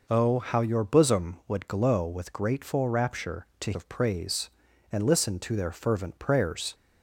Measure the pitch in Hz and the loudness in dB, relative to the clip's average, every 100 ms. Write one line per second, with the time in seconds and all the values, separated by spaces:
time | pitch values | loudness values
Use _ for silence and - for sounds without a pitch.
0 | _ 113 120 123 - 117 113 113 107 151 | _ 2 4 2 0 0 2 0 4 6
1 | 143 104 85 92 - 101 - 98 123 107 | 6 4 0 -10 -6 -6 -2 0 2 2
2 | 85 87 - - 104 135 - 143 127 117 | 0 -6 -10 -4 -2 -2 -2 -2 0 0
3 | 120 - 92 85 - _ - 104 - - | 0 -2 -8 -10 -12 _ -6 -6 -8 -2
4 | 123 90 90 - - _ _ _ _ 104 | 0 0 -4 -6 -6 _ _ _ _ 0
5 | 110 165 - 90 - 110 85 - 117 107 | 2 2 0 -4 -4 -2 -2 -4 -2 -2
6 | 90 - - 139 87 - - - _ _ | -2 -6 0 2 2 -4 -10 -12 _ _